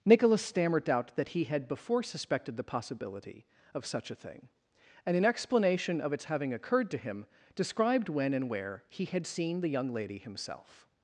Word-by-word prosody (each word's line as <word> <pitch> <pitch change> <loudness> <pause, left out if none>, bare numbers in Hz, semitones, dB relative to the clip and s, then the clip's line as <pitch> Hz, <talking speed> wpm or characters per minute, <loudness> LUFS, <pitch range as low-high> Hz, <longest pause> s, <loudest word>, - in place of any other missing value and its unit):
Nicholas 225 -1 +9
stammered 170 -8 +1
out 120 0 +1
that 150 -3 -1
he 170 - 0
had 145 -4 -2
before 240 - 0
suspected 245 - -3
the - - -3
possibility - - -8 0.3
of - - -6
such - - -4
a - - -8
thing; - - -16 0.6
and 175 -2 +2
in 180 +4 +5
explanation 185 -8 +3
of 150 -1 -2
its 145 - -4
having 145 -4 -1
occurred 245 - +1
to 145 - -2
him, 105 -3 -8 0.3
described 225 +3 +2
when 140 -3 +1
and 130 -1 -1
where 100 -3 -5
he 185 - -5
had 180 -2 -3
seen 170 +1 -2
the 170 - 0
young 135 -3 -1
lady 100 -3 -5
himself. 100 0 -11
165 Hz, 185 wpm, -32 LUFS, 135-200 Hz, 0.6 s, Nicholas